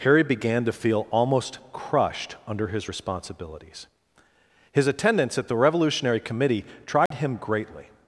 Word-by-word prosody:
Harry 145 +4 +7
began 120 -4 0
to 115 - +1
feel 110 -1 0
almost 120 +2 +1
crushed - - -1
under 105 0 -4
his 110 -1 -6
responsibilities. - - -10 0.8
His 140 -1 +3
attendance 140 - +2
at 130 - -3
the 120 - -1
Revolutionary 150 -4 +3
Committee 115 -3 -1 0.2
tried - - +2
him 145 -4 -3
greatly. 110 0 -5
120 Hz, 135 wpm, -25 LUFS, 110-140 Hz, 0.8 s, Harry